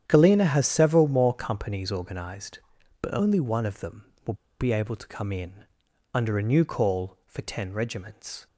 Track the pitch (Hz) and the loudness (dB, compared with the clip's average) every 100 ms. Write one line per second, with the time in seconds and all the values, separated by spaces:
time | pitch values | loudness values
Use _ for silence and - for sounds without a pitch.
0 | - 151 175 202 185 143 131 - 156 165 | 4 6 8 6 4 2 0 2 4 6
1 | 151 135 123 120 - 107 - 98 95 95 | 4 4 2 0 -6 -6 -4 -6 -4 -6
2 | 87 92 87 98 - - _ _ _ _ | -6 -10 -10 -12 -16 -18 _ _ _ _
3 | - - 208 202 123 113 110 101 87 104 | -6 0 2 2 0 -2 -2 -6 -12 -12
4 | - _ - 107 _ _ 127 107 110 110 | -20 _ -8 -8 _ _ 0 0 -2 -8
5 | - - 104 95 90 101 - _ _ _ | -10 -8 -6 -6 -8 -14 -20 _ _ _
6 | _ 123 113 104 107 151 165 - 104 92 | _ -2 0 0 2 2 2 0 0 0
7 | 92 _ _ - - - 92 104 117 - | -6 _ _ -12 -10 -8 -8 -6 -6 -6
8 | 98 - - - _ | -12 -18 -18 -18 _